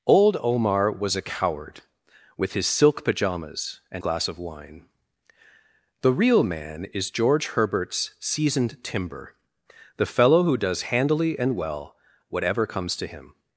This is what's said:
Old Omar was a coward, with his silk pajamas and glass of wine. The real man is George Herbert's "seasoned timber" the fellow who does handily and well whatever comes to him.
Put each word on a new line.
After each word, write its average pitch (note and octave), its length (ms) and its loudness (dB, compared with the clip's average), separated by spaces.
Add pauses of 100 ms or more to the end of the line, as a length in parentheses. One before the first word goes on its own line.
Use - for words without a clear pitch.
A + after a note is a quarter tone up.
Old G3 340 6
Omar A2 500 2
was F#2+ 240 -2
a F#2+ 60 0
coward, D#2 600 -4 (540)
with - 180 -2
his G2 120 -2
silk - 400 4
pajamas E2+ 760 -4 (100)
and F2+ 120 -8
glass E2 300 -2
of E2+ 100 -10
wine. D#2 460 -14 (1160)
The C3 100 4
real G#3 320 4
man D#2+ 480 -6
is G2 180 -4
George C3+ 360 0
Herbert's - 720 -2
"seasoned C#3 640 -2
timber" D2 500 -6 (600)
the G2+ 100 0
fellow D3+ 380 6
who C#3+ 120 2
does F#2+ 360 -2
handily D3+ 440 0
and B2 200 0
well D#2 400 -6 (320)
whatever F2+ 360 0
comes F2+ 300 -4
to F2 140 -8
him. D2 260 -16 (220)